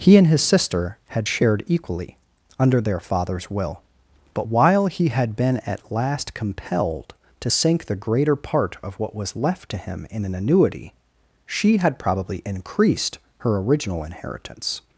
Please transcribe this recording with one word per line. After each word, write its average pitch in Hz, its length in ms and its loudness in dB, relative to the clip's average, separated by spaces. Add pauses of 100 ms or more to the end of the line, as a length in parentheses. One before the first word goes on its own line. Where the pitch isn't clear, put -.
He 196 160 10
and 196 80 8
his 156 160 4
sister 92 560 0 (120)
had 110 200 -4
shared 107 400 2
equally 87 520 -4 (380)
under 127 240 4
their 101 200 -2
father's 90 500 -4
will, 92 320 -4 (500)
but 110 140 -4
while 156 440 4
he 170 200 0
had 117 260 -2
been 127 300 0
at - 260 -8
last 127 440 -4
compelled 95 800 -4 (260)
to - 80 -4
sink 165 400 0
the 101 160 -4
greater 139 320 2
part 139 480 -2
of - 160 -10
what 107 160 -6
was 104 220 -8
left 151 340 -4
to 107 80 -6
him 87 320 -10
in 104 160 -6
an 92 80 -4
annuity, 117 600 0 (520)
she 214 320 2
had 170 220 0
probably 92 440 -4
increased - 760 -2 (220)
her 107 160 2
original 98 460 0
inheritance. - 760 -12 (160)